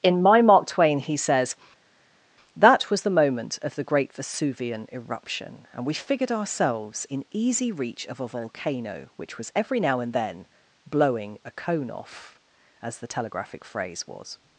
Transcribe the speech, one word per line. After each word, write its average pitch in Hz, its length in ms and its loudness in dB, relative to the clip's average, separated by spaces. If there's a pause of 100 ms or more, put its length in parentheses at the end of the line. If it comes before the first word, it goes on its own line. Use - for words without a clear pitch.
In 180 200 4
'My 214 180 8
Mark 202 240 8
Twain' 156 320 4
he 147 180 -2
says: 131 400 0 (1000)
That 220 320 8
was 202 140 -2
the 202 80 0
moment 131 500 2
of 147 140 -6
the 143 80 -6
great 139 280 0
Vesuvian 120 800 -6
eruption, - 800 -10
and 123 120 -8
we 147 80 -2
figured 254 380 -4
ourselves 135 760 -2
in 139 240 -6
easy 240 420 -2
reach 135 360 -6
of 120 120 -12
a 131 80 -4
volcano 113 880 -6
which - 220 -12
was - 180 -12
every 226 240 -2
now 139 200 2
and 120 120 -4
then 101 360 -4 (400)
"blowing 117 580 0
a 120 60 -14
cone 147 400 -4
off," - 500 -16 (400)
as 117 160 -10
the 120 100 -14
telegraphic - 560 -8
phrase 92 440 -8
was. - 320 -16 (200)